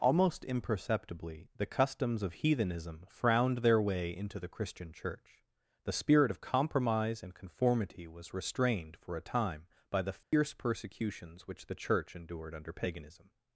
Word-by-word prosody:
Almost 180 -1 +5
imperceptibly 110 -9 -3
the 100 - -2
customs 130 -4 +1
of 90 -4 -2
heathenism 90 - 0
frowned 120 +4 +3
their 115 -2 +7
way 90 -5 0
into 100 +2 -6
the 90 - -7
Christian 90 -1 -7
church. - - -9 0.4
The - - -2
spirit 150 -4 +6
of - - -9
compromise 115 -5 +1
and 90 0 -12
conformity 100 -2 0
was 85 +1 -14
restrained 95 -4 0
for 85 - -8
a 80 - -5
time 90 -10 -2 0.2
by 95 - +2
the 95 +1 -3
fierce 150 +9 +1
persecutions 105 -7 -5
which - - -10
the - - -5
church - - 0
endured 80 -2 -9
under 80 +1 -9
paganism. 85 -3 -7
100 Hz, 150 wpm, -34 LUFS, 85-120 Hz, 0.4 s, their